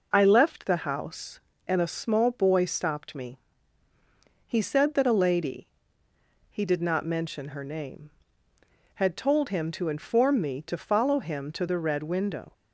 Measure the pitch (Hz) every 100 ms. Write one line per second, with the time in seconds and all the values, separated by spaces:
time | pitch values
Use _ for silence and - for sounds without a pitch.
0 | _ 196 196 214 302 - - 170 147 143
1 | - - - - _ _ - 180 170 -
2 | - 214 240 240 190 185 180 - 170 147
3 | - 143 123 135 _ _ _ _ _ _
4 | _ _ _ _ _ 226 - 269 294 294
5 | 254 214 180 175 151 - _ _ _ _
6 | _ _ _ _ _ - 185 180 170 160
7 | 160 165 165 - 143 143 139 156 139 -
8 | 147 _ _ _ _ _ _ _ _ -
9 | 190 - 269 302 285 190 160 - 170 151
10 | - 233 269 277 151 131 - 170 - 214
11 | 269 277 160 143 143 - 175 180 160 147
12 | 151 180 202 151 - _ _